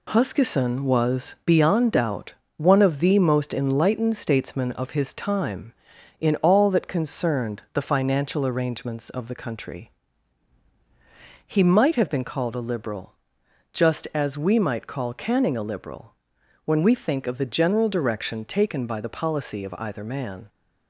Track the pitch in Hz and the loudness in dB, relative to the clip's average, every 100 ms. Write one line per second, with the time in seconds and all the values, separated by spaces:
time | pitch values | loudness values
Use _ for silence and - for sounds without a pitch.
0 | - 214 254 - 262 147 123 123 139 127 | 2 2 2 2 0 0 0 0 2 2
1 | 120 127 - - - 165 151 214 240 - | 2 0 -4 -6 2 4 6 4 2 2
2 | 113 101 - - _ - 156 196 202 143 | 0 -4 -8 -20 _ 0 4 6 6 4
3 | 180 202 170 151 143 - 139 135 175 220 | 2 4 4 2 0 -2 0 2 2 2
4 | 226 214 - 135 - 135 127 - 127 151 | -2 -2 2 0 0 -4 -4 -4 -4 -4
5 | 135 - - 202 139 92 110 _ _ - | -4 -6 -4 -2 -2 -6 -10 _ _ -20
6 | - _ 156 151 165 202 202 185 - 175 | -20 _ -2 2 4 6 4 2 0 -4
7 | 156 - 170 139 113 101 _ - - 139 | -4 -2 0 0 -2 -6 _ -6 0 0
8 | 131 135 139 151 135 123 127 117 123 113 | 2 0 -2 -2 -2 -2 -4 -4 -8 -8
9 | - 131 120 127 120 110 - 85 113 _ | -8 -10 -8 -10 -8 -8 -10 -12 -14 _
10 | _ _ _ _ _ _ _ _ _ _ | _ _ _ _ _ _ _ _ _ _
11 | _ - - - _ 208 180 185 302 320 | _ -20 -20 -20 _ 2 6 6 4 2
12 | 165 135 127 - 123 123 117 117 110 104 | 0 -2 -4 -4 -4 -4 -6 -6 -6 -8
13 | 95 _ _ _ _ _ _ - 165 156 | -10 _ _ _ _ _ _ 2 2 2
14 | - 156 147 143 160 226 165 117 - 143 | -4 -2 -2 0 2 2 2 -2 -6 -6
15 | 123 123 - 254 233 120 107 101 - 65 | -6 -6 -2 0 0 -2 -4 -6 -8 -14
16 | - _ _ _ _ _ - 156 180 247 | -16 _ _ _ _ _ -2 2 4 2
17 | - 135 127 127 127 156 165 214 220 196 | 0 -4 -4 -4 -4 0 2 2 0 0
18 | 131 107 - 113 110 202 208 147 117 110 | -2 -2 -6 -8 -6 -2 0 -2 -4 -4
19 | 107 - 160 151 - 104 95 90 110 104 | -6 -4 -2 -2 -4 -8 -8 -6 -8 -8
20 | 107 139 117 95 110 _ _ _ | -8 -6 -6 -10 -14 _ _ _